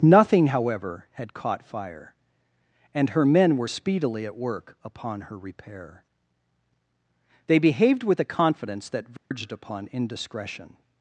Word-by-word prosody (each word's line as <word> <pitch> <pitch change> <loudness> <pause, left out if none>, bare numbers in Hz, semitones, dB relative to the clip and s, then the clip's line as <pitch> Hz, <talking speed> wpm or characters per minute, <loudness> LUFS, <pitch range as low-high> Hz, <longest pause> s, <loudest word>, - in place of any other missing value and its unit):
Nothing, 185 0 +8
however, 110 -9 -3
had - - -12
caught - - -6
fire, - - -12 0.8
and 140 -2 +1
her 155 -3 +3
men 165 +2 +6
were 120 -3 -3
speedily 140 - -3
at 105 - -11
work 120 -1 -8
upon 110 -4 -10
her 105 +1 -15
repair. 95 -2 -17 1.4
They 160 0 +6
behaved 225 - +4
with 190 -5 +2
a - - 0
confidence 150 -12 -1
that 115 - -7
verged 120 -3 -11
upon 100 -2 -11
indiscretion. 120 -2 -8
125 Hz, 130 wpm, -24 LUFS, 105-160 Hz, 1.4 s, Nothing